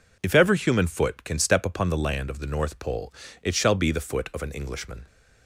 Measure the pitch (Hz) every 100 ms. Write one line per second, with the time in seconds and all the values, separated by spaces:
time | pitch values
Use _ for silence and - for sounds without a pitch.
0 | _ _ 92 147 180 202 - 117 87 -
1 | 65 - - 76 - 95 - - 92 78
2 | 76 67 67 71 71 73 76 - - 58
3 | - - - - - 92 110 101 82 78
4 | - 65 - 73 71 71 67 60 - 58
5 | - _ _ _